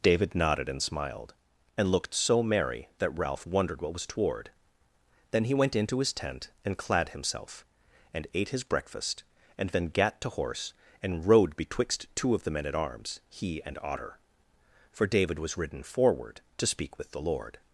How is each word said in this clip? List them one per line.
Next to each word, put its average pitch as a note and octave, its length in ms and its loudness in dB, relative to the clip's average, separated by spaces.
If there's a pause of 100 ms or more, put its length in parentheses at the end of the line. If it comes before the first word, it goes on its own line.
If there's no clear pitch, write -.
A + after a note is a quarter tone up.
David F2 300 6
nodded D2+ 340 2
and C2+ 140 -6
smiled, C2 540 -6 (420)
and G2 140 2
looked - 240 0
so A#2+ 260 4
merry F2+ 560 0
that D#2 200 -2
Ralph C#2 280 -4
wondered E2+ 360 0
what E2 120 -4
was F2 140 -8
toward. E2 420 -2 (800)
Then A2+ 140 2
he B2 100 0
went C3+ 220 2
into A2 240 2
his C3+ 120 0
tent - 380 -8 (160)
and G2 120 -2
clad F2 320 0
himself, - 560 -8 (480)
and D#2+ 200 -4
ate G2+ 160 0
his B2+ 140 -4
breakfast, - 600 -4 (340)
and G2 120 -2
then F2 180 0
gat F#2+ 340 2
to - 80 -6
horse - 460 -4 (280)
and F2 260 -2
rode G#2 280 8
betwixt - 600 -4
two B2 180 2
of G2 100 -2
the - 60 -2
men D2 160 -2
at C#2+ 100 -2
arms, B1+ 520 -4
he E2 360 -6
and C#2+ 180 -10
Otter; C#2 380 -8 (680)
for - 160 2
David F#2 320 2
was D#2+ 200 -6
ridden D2+ 260 -6
forward D#2 560 2 (160)
to A#2 100 -2
speak - 320 -4
with - 140 -10
the C#2+ 100 -6
Lord. C2+ 360 -4 (160)